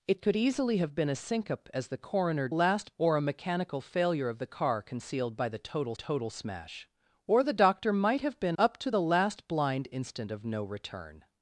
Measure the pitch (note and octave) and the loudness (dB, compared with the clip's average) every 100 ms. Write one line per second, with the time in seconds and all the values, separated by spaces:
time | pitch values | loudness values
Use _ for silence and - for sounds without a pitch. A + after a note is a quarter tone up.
0 | - F#3+ G#3+ G3+ B3 C4 B3 G#3 D#3+ D3 | 0 0 2 2 2 2 2 2 0 0
1 | D3 C3+ - A3+ G#3 C#3 - C3 B2 C3 | 0 -2 -2 -4 -2 -6 -4 -6 -6 -10
2 | - G3+ F3 D#3 C3 D#3+ F3 G3+ - - | -2 0 2 0 0 2 4 2 -4 0
3 | E3 D3+ C#3+ - F#3+ F3 F3 C3+ - F#3 | 2 2 0 -2 -4 -2 -2 -6 -4 0
4 | F3 D#3+ B2 A#2 B2+ - D3 A2 - B2 | 2 2 -2 -4 -10 -2 0 0 -4 -10
5 | - C3+ B2 A2 A#2+ G#2+ - D#3 B2 A2+ | -4 -2 -2 -2 -4 -4 -6 -4 -4 -6
6 | - C#3+ A2+ - A2 F#2 E2+ - - _ | -4 -2 -4 -6 -8 -8 -10 -16 -18 _
7 | _ _ - A3+ C4+ G#3+ G3 G3 A3 G3+ | _ _ 2 2 4 6 6 6 0 2
8 | G3+ C#4 C#4+ - F3+ E3+ A#3 - C4+ G#3+ | 2 2 -2 -2 -2 2 2 2 -2 0
9 | E3 E3+ G3+ - - D#3+ C#3 C3 C3 C3 | 2 2 2 -2 -4 0 2 0 -4 -6
10 | B2 - G#2+ G#2+ A2+ A2 G2+ G2+ - F#2+ | -6 -8 -6 -6 -4 -4 -4 -8 -8 -12
11 | D#2+ D#2 _ _ | -12 -16 _ _